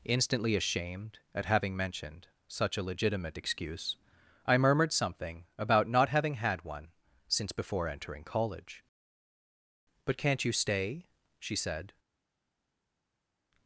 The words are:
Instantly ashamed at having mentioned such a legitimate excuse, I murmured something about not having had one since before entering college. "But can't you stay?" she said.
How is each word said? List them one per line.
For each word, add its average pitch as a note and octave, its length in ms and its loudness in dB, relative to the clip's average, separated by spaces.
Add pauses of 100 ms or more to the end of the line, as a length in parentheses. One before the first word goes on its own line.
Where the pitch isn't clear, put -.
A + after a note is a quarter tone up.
Instantly A#2 500 2
ashamed F#2 640 -4 (160)
at G2 100 -2
having G2 320 2
mentioned F2 500 -6 (200)
such - 280 -2
a G2+ 80 -2
legitimate F#2 540 -2
excuse, - 600 -6 (500)
I B2+ 100 6
murmured C#3+ 340 4
something E2+ 540 -4 (140)
about A2 280 6
not B2 220 4
having D3+ 260 0
had G#2 280 -2
one D#2 260 -10 (380)
since - 240 -2
before F2+ 360 -2
entering D2 360 -8
college. G#2+ 600 -4 (1200)
"But C3 120 0
can't C#3 260 0
you A#2 100 2
stay?" G#2 520 -2 (340)
she - 160 -6
said. F2 380 -4 (1700)